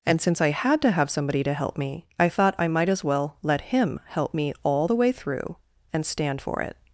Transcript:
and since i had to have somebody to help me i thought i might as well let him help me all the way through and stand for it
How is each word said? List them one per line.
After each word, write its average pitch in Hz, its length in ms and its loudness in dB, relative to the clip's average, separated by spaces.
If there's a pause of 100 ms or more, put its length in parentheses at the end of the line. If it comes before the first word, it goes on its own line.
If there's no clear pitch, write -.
and 165 140 2
since 170 220 0
i 156 80 4
had 269 320 0
to 254 100 4
have 151 200 2
somebody 143 320 -2
to 143 100 0
help - 240 -4
me 139 300 -6 (100)
i 175 120 4
thought 196 280 2
i 170 100 0
might 165 220 2
as 190 140 0
well 143 400 0
let 147 180 2
him 226 460 0
help - 260 -2
me 147 200 -2 (100)
all 147 240 2
the 220 100 2
way 240 160 4
through - 460 -6 (360)
and 156 120 0
stand 139 360 -4
for - 220 -4
it - 160 -6 (160)